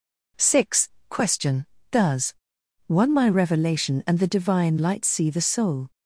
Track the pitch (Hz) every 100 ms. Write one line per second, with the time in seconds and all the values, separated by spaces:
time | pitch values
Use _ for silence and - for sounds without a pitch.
0 | _ _ _ - - 294 - - - -
1 | _ - 175 - 147 131 143 - _ 247
2 | 180 131 - - _ _ _ _ - 170
3 | 262 294 240 190 175 160 165 156 - 135
4 | - 175 180 202 180 185 170 160 165 202
5 | - - 156 160 - - 208 135 131 _